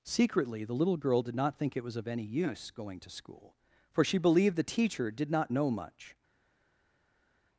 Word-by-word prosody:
Secretly 130 - +1
the 120 +3 -6
little 175 +6 +2
girl 130 -5 +2
did 120 -1 -8
not 140 +2 0
think 140 -3 -3
it 130 - -4
was 120 -1 -9
of 115 -1 -7
any 120 -1 -4
use 150 +11 -4
going 100 -6 -11
to - - -18
school, - - -16 0.4
for - - +4
she 195 - +1
believed 180 +2 +5
the 160 - +1
teacher 180 - -1
did 150 +7 -4
not 155 -5 0
know 140 +2 +1
much. 110 -4 -8
135 Hz, 190 wpm, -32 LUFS, 120-165 Hz, 0.4 s, believed